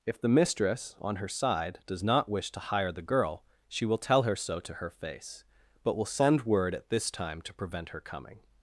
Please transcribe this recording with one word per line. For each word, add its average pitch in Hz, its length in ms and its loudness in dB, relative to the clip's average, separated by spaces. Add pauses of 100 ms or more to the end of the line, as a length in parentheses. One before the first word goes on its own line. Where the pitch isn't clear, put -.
If - 140 -4
the - 80 0
mistress, 120 720 4
on 101 180 -2
her 95 100 -4
side, 90 600 -2
does 90 160 -4
not 113 260 2
wish 101 240 -2
to - 80 -10
hire 98 320 -2
the 87 100 -10
girl, 92 400 0 (260)
she - 160 -4
will 110 140 2
tell 131 240 4
her 107 140 0
so 85 240 -6
to - 140 -12
her 85 160 -8
face, - 540 -12 (380)
but 113 140 0
will 107 80 0
send 143 420 4
word 92 280 2
at - 140 -10
this 113 220 0
time 80 320 -6
to - 100 -14
prevent 85 380 -8
her 78 100 -8
coming. - 380 -12 (240)